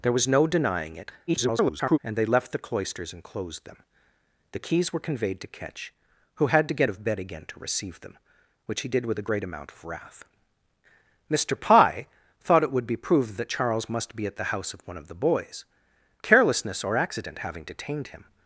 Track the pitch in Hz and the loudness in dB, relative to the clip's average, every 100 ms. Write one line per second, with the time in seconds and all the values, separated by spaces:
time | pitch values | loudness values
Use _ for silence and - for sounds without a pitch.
0 | 123 123 123 135 160 170 127 90 78 80 | 2 2 4 4 4 2 0 0 -4 -10
1 | 104 - - 160 120 - 175 - 135 156 | -14 -12 -4 0 0 2 0 0 2 2
2 | 117 110 110 123 - 147 - 110 92 - | 2 -2 4 2 2 -8 -4 -4 -4 -8
3 | 87 87 - 110 90 82 - - _ _ | -10 -12 -10 -8 -8 -10 -16 -20 _ _
4 | _ _ _ _ _ 98 - 165 180 165 | _ _ _ _ _ -10 0 0 0 -4
5 | - 131 104 95 - - 78 - - _ | -4 -2 -2 -4 -10 -12 -12 -12 -16 _
6 | _ _ _ - 139 156 156 147 131 98 | _ _ _ 0 4 4 4 2 0 0
7 | 110 101 92 80 80 - - - 98 82 | -4 -4 -6 -10 -12 -12 -6 -6 -6 -12
8 | 92 - _ _ _ _ - 107 131 123 | -18 -20 _ _ _ _ -8 -6 -2 -2
9 | 120 110 101 104 95 76 73 - 85 82 | 0 -4 -2 -2 -4 -10 -14 -14 -10 -10
10 | - - - _ _ _ _ _ _ _ | -12 -20 -20 _ _ _ _ _ _ _
11 | _ _ _ 151 - - - 220 98 82 | _ _ _ -2 0 -4 8 8 8 4
12 | 143 _ _ _ - 165 151 131 117 113 | -12 _ _ _ 4 4 4 -2 -2 -6
13 | - 165 117 101 117 - 123 113 110 113 | 2 2 2 -6 -6 -2 0 0 -2 -6
14 | - 110 104 - 98 101 95 - - 87 | -6 -6 -6 -4 -6 -4 -6 -12 -12 -14
15 | 73 85 143 135 - - - _ _ _ | -12 -2 0 0 -2 -16 -18 _ _ _
16 | _ _ - 240 202 123 107 92 98 113 | _ _ 6 6 6 2 -2 -6 -2 0
17 | 175 - 87 78 92 82 78 85 - 147 | -2 -6 -10 -8 -8 -8 -12 -12 -8 -6
18 | 131 82 - _ | -8 -14 -20 _